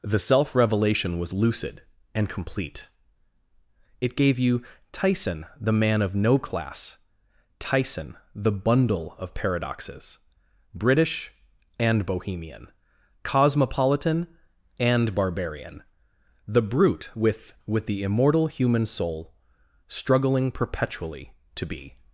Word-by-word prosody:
The 105 0 +1
self 130 +10 +3
revelation 105 -6 +2
was 85 -1 -4
lucid 115 +4 0 0.3
and 110 -1 +1
complete; - - -8 1.1
it 125 0 -2
gave 140 -2 +4
you 125 -1 +2 0.3
Tyson 135 - +1
the 110 - 0
man 110 0 +3
of 100 -1 -1
no 115 +7 +4
class, - - -6 0.6
Tyson 130 - 0 0.2
the 105 +1 0
bundle 105 -4 +1
of - - -10
paradoxes, - - -5 0.6
British 130 +8 +2 0.5
and 115 -2 +3
Bohemian, 90 -3 -7 0.5
cosmopolitan 145 +4 +2 0.5
and 120 -3 +3
barbarian; 95 -3 -4 0.6
the 120 +3 +4
brute 105 - +2
with 110 0 -1
with 110 0 -2
the 100 -1 -3
immortal 140 +11 +3
human 125 -7 +1
soul 80 -7 -4 0.5
struggling 130 0 +2
perpetually 80 -8 -6 0.2
to - - -4
be. 65 - -12
115 Hz, 105 wpm, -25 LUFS, 100-130 Hz, 1.1 s, gave